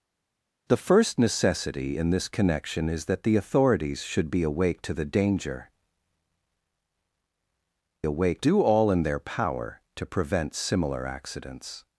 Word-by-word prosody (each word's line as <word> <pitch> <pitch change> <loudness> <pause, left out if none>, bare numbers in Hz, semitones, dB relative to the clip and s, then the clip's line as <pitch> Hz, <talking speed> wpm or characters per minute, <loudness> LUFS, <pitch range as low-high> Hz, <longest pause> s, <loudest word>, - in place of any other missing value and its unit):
The - - +5
first 210 0 +4
necessity 70 - 0
in 80 +1 -1
this 95 +1 0
connection 85 -3 -1
is 80 -1 -5
that 95 0 -2
the 110 -1 +3
authorities 100 - +2
should 80 - -2
be 90 - 0
awake 85 +2 -1
to - - -6
the 80 - -4
danger 75 -7 -1 2.3
awake 85 +3 -1
do 180 +9 +4
all 110 -1 +4
in 90 -3 +2
their 75 -2 -2
power - - -5 0.2
to - - -7
prevent - - -3
similar 65 -2 -2
accidents. 65 0 -11
85 Hz, 130 wpm, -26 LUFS, 75-100 Hz, 2.3 s, The